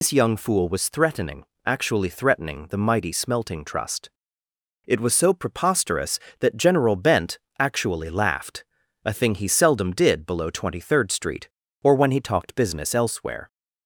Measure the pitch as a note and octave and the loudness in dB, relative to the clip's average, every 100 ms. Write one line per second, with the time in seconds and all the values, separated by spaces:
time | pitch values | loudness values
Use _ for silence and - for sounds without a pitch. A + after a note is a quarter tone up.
0 | D#3+ C#3+ A#2 A2 - G2+ F2 F#2 - - | 2 4 4 2 2 2 2 -2 -4 0
1 | D#3+ - D#2+ C#2 _ _ - C3 - G#2+ | 0 0 -8 -8 _ _ -4 -4 0 0
2 | F#2 - C3 - D#2+ D2 D#2 G2 G#2+ A2+ | -2 0 0 0 -2 -8 -6 -2 2 0
3 | F2 - - A#2+ A2 E2 D2 D2+ - - | 0 -6 -2 -4 -4 -8 -6 -8 -6 -10
4 | - _ _ _ _ _ _ _ - A#2 | -12 _ _ _ _ _ _ _ -4 -2
5 | A#2 - F3 F#3 A#2 - F3+ F#3 - D#2 | 0 2 2 2 -4 -2 0 0 -2 -4
6 | D2+ - - _ B2+ A2+ F3 F3+ A#2 G2 | -4 -8 -10 _ -2 2 4 4 2 2
7 | C#3+ C3 E2+ - _ - C#3 - A2 E2+ | 4 2 0 -10 _ -4 -2 -2 -2 -4
8 | D#2+ F2 G#2 C#2 - - - _ _ _ | -4 0 0 0 -8 -14 -18 _ _ _
9 | - G#2+ A#2+ F#2+ G2 - E3 A#2+ F2+ F2 | -6 0 0 0 0 4 4 4 -2 2
10 | F3 D#2+ D#2+ F2 E2 - G2 F2+ - D3+ | 2 2 -4 -4 -4 -4 -6 -6 0 0
11 | G2 - E2+ C2 - _ _ _ C#3 C3+ | 0 -2 -2 -2 -4 _ _ _ 4 6
12 | C#3 C3+ - F#2+ - - A2 D#2+ C#2+ A#2+ | 4 2 0 -2 0 -2 -2 -2 -2 0
13 | A#2 - - A#1 - _ _ _ | 0 -2 -8 -10 -12 _ _ _